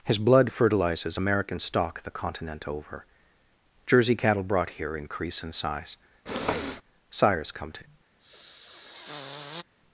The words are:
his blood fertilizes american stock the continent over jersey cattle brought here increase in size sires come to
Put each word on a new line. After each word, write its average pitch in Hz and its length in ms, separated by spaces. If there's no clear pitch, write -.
his 110 140
blood 120 340
fertilizes 90 680
american 101 420
stock - 440
the - 60
continent 82 580
over 73 380
jersey 120 300
cattle 101 280
brought 92 280
here 78 240
increase 80 480
in 80 80
size 76 460
sires 92 420
come 76 200
to - 220